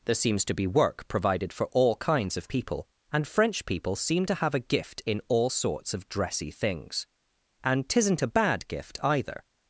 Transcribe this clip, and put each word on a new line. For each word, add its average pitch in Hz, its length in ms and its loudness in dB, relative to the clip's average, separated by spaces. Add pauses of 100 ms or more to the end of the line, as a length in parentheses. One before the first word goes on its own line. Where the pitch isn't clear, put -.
There 120 100 2
seems 104 300 0
to - 80 -2
be 95 140 0
work 107 400 2
provided 95 460 0
for - 140 -2
all 123 300 4
kinds 123 400 0
of 87 120 -8
people, 92 400 -4 (240)
and 151 160 -2
French 220 380 2
people 92 300 -2
seem 180 300 0
to 185 100 -2
have 151 180 -2
a 139 60 0
gift - 460 -2
in 104 220 -2
all 120 220 2
sorts - 460 -2
of 95 160 -8
dressy 82 420 -2
things, - 560 -4 (560)
and 131 240 0
'tisn't 202 340 2
a 135 60 2
bad 139 420 0
gift - 340 -8
either. 143 420 -2 (260)